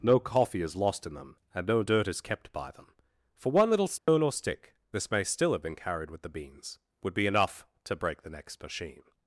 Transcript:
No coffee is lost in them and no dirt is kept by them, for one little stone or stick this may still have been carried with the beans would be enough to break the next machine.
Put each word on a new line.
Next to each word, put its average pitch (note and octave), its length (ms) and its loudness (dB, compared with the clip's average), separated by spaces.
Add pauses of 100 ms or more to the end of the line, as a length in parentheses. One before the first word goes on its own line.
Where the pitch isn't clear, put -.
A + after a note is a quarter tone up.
No A#2+ 160 6
coffee A#2 420 0
is D#2+ 140 -4
lost G2 300 0
in D2+ 80 -10
them C#2 240 -16 (160)
and F2+ 140 -4
no A2+ 160 4
dirt G#2 260 2
is E2+ 140 -6
kept - 300 -10
by C2+ 200 -10
them, - 220 -20 (400)
for - 180 -4
one G#3+ 180 6
little G3+ 180 4
stone D#3+ 340 2
or D3 100 2
stick - 420 -8 (180)
this - 200 -4
may G#2 120 2
still E3 300 0
have E2 80 -2
been D#2+ 140 -6
carried D#2+ 360 -6
with D#2+ 120 -14
the E2+ 60 -12
beans C#2+ 500 -14 (240)
would F#2+ 120 -4
be G#2 120 2
enough G2+ 400 0 (180)
to - 120 -4
break D#2+ 260 -4
the - 80 -16
next - 320 -16
machine. - 420 -12 (240)